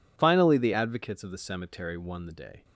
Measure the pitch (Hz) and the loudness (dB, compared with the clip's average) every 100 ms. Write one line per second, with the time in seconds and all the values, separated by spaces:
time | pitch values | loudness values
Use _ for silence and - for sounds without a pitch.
0 | _ _ 160 180 175 139 120 107 113 120 | _ _ 4 6 6 6 4 0 -2 -6
1 | - 101 101 92 - 92 90 - 87 85 | -8 -10 -10 -12 -10 -8 -10 -10 -8 -8
2 | 87 87 85 78 57 - _ | -8 -10 -12 -14 -18 -20 _